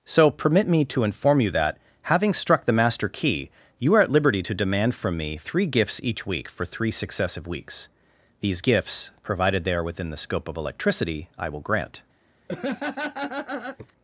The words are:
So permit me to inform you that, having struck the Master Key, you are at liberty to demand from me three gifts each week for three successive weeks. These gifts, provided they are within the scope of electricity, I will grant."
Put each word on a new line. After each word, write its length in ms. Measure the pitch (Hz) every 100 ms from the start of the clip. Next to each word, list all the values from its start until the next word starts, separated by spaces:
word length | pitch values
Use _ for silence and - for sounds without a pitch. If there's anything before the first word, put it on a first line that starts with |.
So 240 | - - 151
permit 380 | - 151 165 202
me 180 | 165
to 180 | 143 135
inform 380 | 107 98 139 147
you 100 | 104
that, 260 | 82 76 - _ _
having 300 | - 170 208
struck 320 | - - 165
the 60 | -
Master 360 | 113 117 - 101
Key, 420 | - 151 78 65 _ _ _
you 140 | 127
are 60 | 214
at 100 | -
liberty 320 | 143 143 101
to 140 | 90
demand 400 | 98 98 98 113
from 220 | - 104 82
me 200 | 78 78
three 300 | - 170 190
gifts 340 | 120 104 -
each 240 | - 107 -
week 220 | 82 -
for 160 | -
three 260 | 87 - 113
successive 560 | - 101 - 92 - 78
weeks. 420 | 82 - - - _ _ _ _ _
These 200 | 101 90
gifts, 520 | - 104 - - - _
provided 420 | - 90 92 95
they 80 | 85
are 100 | 87
within 280 | 85 82 85
the 60 | 76
scope 320 | - 87 80
of 80 | 80
electricity, 720 | 76 - 208 190 85 78 82 -
I 100 | 85
will 120 | 76
grant." 420 | 73 107 67 - _ _ _ _ _ - 285 240 294 277 294 269 285 277 285 269 247 277 - _